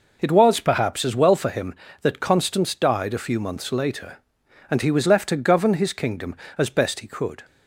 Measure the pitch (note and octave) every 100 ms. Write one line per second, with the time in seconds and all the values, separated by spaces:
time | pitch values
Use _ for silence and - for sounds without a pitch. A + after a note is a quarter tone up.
0 | _ _ D3 F3 A#3 - - B2 G#2 -
1 | C3+ A#2 D#3+ G3 - A2+ F#2 - - -
2 | - - - F#3 - F#3+ F3 - D3+ G#2+
3 | G2 A#2 - A#2 G2 F#2 - B2+ C#3 -
4 | - - _ _ _ _ _ C3 C3+ D3
5 | D3+ G3+ - D#3 B2+ F3+ G#3+ F3 F#3+ -
6 | C3 F#2+ F2 - - - C#3 - A#2+ -
7 | A2+ - A2 E2 - _